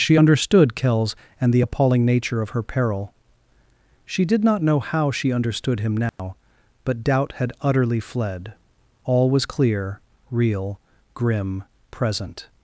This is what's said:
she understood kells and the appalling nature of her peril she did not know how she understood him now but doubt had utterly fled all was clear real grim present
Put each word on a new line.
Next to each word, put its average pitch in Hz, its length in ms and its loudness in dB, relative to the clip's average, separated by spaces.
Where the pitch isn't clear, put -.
she 160 160 2
understood 156 600 4
kells 113 400 0
and 123 120 4
the 123 80 4
appalling 123 460 2
nature 120 340 0
of 107 120 -6
her 120 100 -4
peril 107 520 -4
she 185 200 -2
did 208 180 2
not 214 180 2
know 151 160 2
how 147 320 -2
she 127 240 -2
understood 117 460 -2
him 110 180 -2
now 95 380 -6
but 117 200 -4
doubt 135 340 0
had 123 140 -2
utterly 127 360 2
fled 104 540 -6
all 127 220 2
was 135 200 0
clear 101 560 -2
real 104 520 -2
grim 98 500 -2
present 101 580 -6